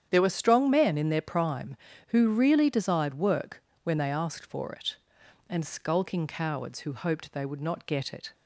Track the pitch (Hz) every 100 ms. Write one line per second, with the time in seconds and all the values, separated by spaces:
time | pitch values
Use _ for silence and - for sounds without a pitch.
0 | _ 180 185 - - 233 277 277 294 147
1 | 156 156 - 175 165 131 135 135 - -
2 | _ 233 226 214 262 302 294 226 196 170
3 | 147 135 202 156 - - _ _ - 151
4 | 143 147 165 - - 139 - - - -
5 | _ _ - _ _ 175 151 - - 170
6 | 185 180 156 - 160 143 123 - 156 127
7 | 180 160 - 143 139 143 156 175 - 143
8 | - - - _